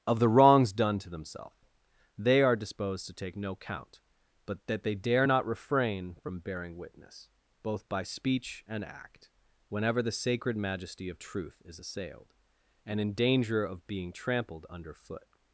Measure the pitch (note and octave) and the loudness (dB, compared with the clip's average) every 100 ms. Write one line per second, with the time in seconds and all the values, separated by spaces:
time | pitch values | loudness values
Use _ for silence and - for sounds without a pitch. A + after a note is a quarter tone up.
0 | - A#2 A#2 A#2 C#3 C#3 A#2 G2+ G#2+ G2+ | 0 4 6 10 10 10 6 2 0 0
1 | E2+ E2 D#2 - - _ _ _ _ _ | -4 -10 -10 -14 -16 _ _ _ _ _
2 | _ - A2 C3+ C3+ A#2 G#2 - G2+ F#2+ | _ -2 4 6 6 4 -2 -6 -4 -4
3 | - - F#2+ G2 G2+ F#2+ - F#2 - - | -8 -10 -10 -6 -6 -6 -8 -10 -10 -20
4 | _ _ _ _ - F#2+ - A2 A2 G2+ | _ _ _ _ -10 -8 -4 -4 -2 -2
5 | A#2 B2 C3+ C3 A2+ A2+ - C#3 A#2+ F#2+ | 2 4 6 4 2 -6 0 2 2 -2
6 | F2+ F2 G2 F2+ G2 F#2 F2 E2+ E2 - | -6 -10 -10 -8 -6 -8 -8 -10 -14 -16
7 | - - - _ _ _ A2 G#2 _ F#2+ | -20 -20 -20 _ _ _ -6 -6 _ -6
8 | - - C3 C3 - - - A2 F#2+ C#2+ | -6 -6 -2 -2 -4 -14 -10 -8 -8 -12
9 | - _ - _ _ _ _ G#2 A2 A#2 | -20 _ -20 _ _ _ _ -2 0 2
10 | A#2 - B2 B2 B2+ G#2+ G2 F#2+ F#2 - | 0 -2 -2 0 -2 -2 -2 -4 -8 -10
11 | F#2 E2+ - G#2 D#2+ _ - E2 E2+ - | -10 -10 -8 -8 -8 _ -20 -16 -12 -10
12 | F2 A#1+ - _ _ _ _ _ - G#2 | -10 -12 -20 _ _ _ _ _ -6 -2
13 | G#2 G2+ A#2+ C3 A2 A2 G2+ F#2 - G2 | -2 2 4 4 2 0 -2 -6 -8 -6
14 | F2+ - - B2 A#2 D#2+ - F2+ D#2+ D2+ | -6 -8 -4 -2 -4 -12 -14 -14 -14 -16
15 | - F#2 _ _ _ | -12 -14 _ _ _